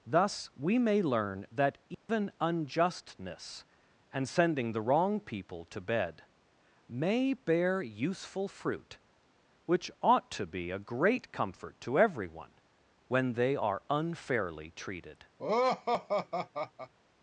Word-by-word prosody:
Thus - - +2
we 180 - +2
may 210 -4 +5
learn 105 - 0
that 140 +4 +2
even 205 +3 -2
unjustness 165 +1 -2 0.5
and 135 -1 -2
sending 155 -8 +3
the 110 0 -2
wrong 165 - +4
people 95 - -10
to 105 - -10
bed 90 -5 -2 0.6
may 210 - +1
bear 180 -2 +2
useful 170 - -4
fruit, - - -6 0.7
which - - +1
ought - - +5
to - - -4
be 85 +1 -6
a 95 - -4
great 145 - +1
comfort - - -5
to - - +1
everyone 95 - +2 0.5
when 130 0 +2
they 125 +4 +2
are - - -1
unfairly 140 - -2
treated. 90 -1 -11
140 Hz, 110 wpm, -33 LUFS, -, 0.7 s, may